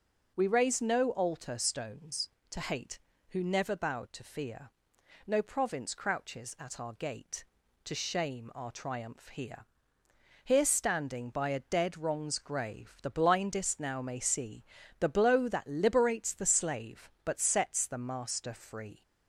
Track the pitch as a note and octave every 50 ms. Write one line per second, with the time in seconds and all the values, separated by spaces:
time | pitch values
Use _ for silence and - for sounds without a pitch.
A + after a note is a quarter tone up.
0 | _ _ _ _ _ _ _ - F#3+ G3 G#3+ A#3+ B3 C4 B3 - A#3 A3 A#3 B3
1 | C4 B3+ - - F#3 F3 E3 - - - B2 A#2 - - - C#3 A#2 A2 G#2 C#3
2 | D#3+ D#3 - - - - _ _ _ _ - - - - E3 B2 - - - -
3 | _ _ _ _ _ _ - F#3 F3+ F3+ F#3+ F#3+ G3 - G#3 F3+ - D#3 C3 A#2+
4 | A#2+ _ - - - - - D#3 D3 A#2+ A2 B2+ C#3 A#2+ _ _ _ _ _ _
5 | _ _ - - - - G#3 G#3+ G#3 - - C#4 C4+ A#3+ E3 C3+ A2 - - -
6 | - G3+ F#3 - _ - - A#2+ A#2 B2 - - D3 B2 - - B2 A#2 A2+ _
7 | - D3 A#2+ A2 - _ - - - _ _ _ _ _ _ _ _ - D#3 -
8 | - - - F3+ E3+ C#3+ C3 A#2+ A2+ A#2+ - C3+ B2+ A#2 - - - C#3+ C3 A#2+
9 | A2+ A2+ - - - - - - C3 A2 - - - _ _ _ _ _ _ _
10 | _ _ _ _ _ _ - - _ - B3+ C#4 D4 - - - - A3+ F#3 D#3+
11 | D3 C3+ C3 B2 A#2+ A#2+ - C#3+ C#3 C#3+ C#3 C3+ - _ - F3 E3+ F3+ F3 E3
12 | D#3 D#3+ D3+ D3+ D3+ D3+ C#3+ - _ - D3 C#3 A#2+ A2 - B2 A#2+ - - -
13 | - C3+ - D#3 D#3+ E3+ F3+ F#3+ G3 G3+ F#3+ G3 F#3 - - - D3+ C#3 C3 C3
14 | B2+ B2+ B2 B2 - - - D3 B2+ G#2+ A2 B2 - - - - - - - _
15 | E3+ D#3 - G3+ G#3+ A#3+ B3+ C4 B3+ A#3+ G3+ D3+ - C3 C#3+ D3+ F3+ - A#3 B3+
16 | A#3+ A#3+ A3+ A3+ - - - - G3 - - - - E3 C#3+ A2+ A2+ A#2 - -
17 | - - _ _ _ D#3+ D3+ - - - - G#3 F3 - - - - - C3+ B2
18 | B2 B2+ B2+ B2+ A#2+ - - - - B2+ A2+ - - - - A2 A2 G#2 F#2+ _
19 | _ _ _ _ _